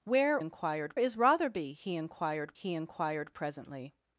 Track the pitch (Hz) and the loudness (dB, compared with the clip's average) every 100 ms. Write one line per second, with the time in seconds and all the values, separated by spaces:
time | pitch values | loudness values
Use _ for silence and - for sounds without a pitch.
0 | - 262 277 294 160 - 165 156 151 - | 4 4 4 2 0 -2 -2 -2 -2 0
1 | 247 220 247 330 294 202 143 143 196 170 | 0 6 6 6 2 -2 -6 -8 -4 -4
2 | 160 - 160 151 147 - 190 165 160 - | -4 -4 -2 -2 -6 -6 -4 -4 -6 -4
3 | 160 156 147 - 147 143 - 139 135 _ | -2 -2 -6 -6 -6 -6 -14 -14 -14 _
4 | _ | _